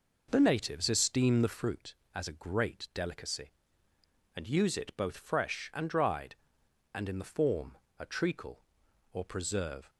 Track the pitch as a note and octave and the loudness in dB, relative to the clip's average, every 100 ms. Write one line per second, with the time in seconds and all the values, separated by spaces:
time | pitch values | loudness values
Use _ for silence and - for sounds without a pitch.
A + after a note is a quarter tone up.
0 | _ _ _ C4+ C#4 A#2+ - C#2+ - A2+ | _ _ _ 6 6 6 0 -2 0 2
1 | - B2+ B2+ A#2+ A2+ - A#2+ - - - | 2 4 6 6 4 2 -2 -4 -10 -20
2 | _ F2+ E2+ D#2 F2 G2+ A2 - - - | _ -8 -8 -8 -2 0 0 -4 -10 -6
3 | F2 - - - - _ _ _ _ _ | -6 -6 -8 -8 -10 _ _ _ _ _
4 | _ _ _ - E2 D#3 G3+ - - - | _ _ _ -12 -2 0 2 0 -8 -4
5 | F#2+ - - D#3 G2 - - - D#3+ E3 | -4 -4 -2 -2 -2 -6 -8 -6 -2 2
6 | C3 D2+ C2+ - _ _ _ _ _ - | 2 0 -8 -18 _ _ _ _ _ -6
7 | G2 F#2+ F2+ - D3+ F2+ C#2 - _ _ | -4 -4 -6 0 2 0 -6 -16 _ _
8 | F2 - F3 - C2+ - _ _ _ _ | -10 -2 -2 -2 -12 -16 _ _ _ _
9 | _ F#2 F2+ G2 E2+ G2+ E2 C2+ - | _ -10 -6 -6 -2 -2 -4 -8 -14